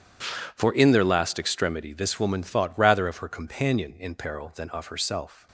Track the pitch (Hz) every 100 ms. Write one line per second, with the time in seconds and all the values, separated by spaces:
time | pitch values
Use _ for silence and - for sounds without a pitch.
0 | _ _ - - - - 110 - 139 117
1 | 92 90 85 - - - 90 80 76 76
2 | 95 - 104 95 90 110 90 87 107 101
3 | 90 - 82 - 80 - 135 123 76 80
4 | 90 85 78 76 76 - 82 82 - 85
5 | - 95 71 - _